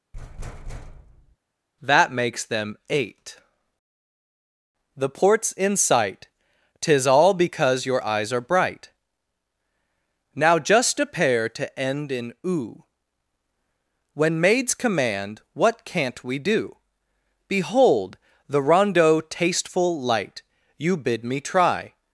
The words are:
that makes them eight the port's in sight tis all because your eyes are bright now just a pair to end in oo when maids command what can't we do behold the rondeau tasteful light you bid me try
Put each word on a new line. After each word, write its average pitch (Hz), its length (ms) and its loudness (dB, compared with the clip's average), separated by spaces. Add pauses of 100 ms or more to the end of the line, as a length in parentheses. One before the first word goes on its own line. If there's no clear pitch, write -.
(1800)
that 143 300 4
makes 123 320 -4
them 107 320 -6 (140)
eight - 480 -6 (1600)
the 135 140 -4
port's 214 440 0
in 196 240 -2
sight 110 500 0 (540)
tis 139 260 2
all 156 260 6
because 147 520 0
your 127 180 -2
eyes 107 280 -2
are 123 100 -2
bright 156 500 -2 (1400)
now 160 240 4
just 220 400 2
a 285 60 0
pair 127 440 0
to - 300 -10
end 139 320 -4
in 120 220 -8 (120)
oo 156 400 -6 (1300)
when 160 260 0
maids 240 340 2
command 107 680 -2 (120)
what 202 320 0
can't 135 380 -6
we 131 160 -6
do 143 380 -2 (680)
behold 175 680 2 (300)
the 139 140 0
rondeau 165 600 4
tasteful 175 800 -4
light 117 400 -4 (360)
you 170 200 -2
bid 117 260 -4
me 131 160 -6
try 123 540 -2 (200)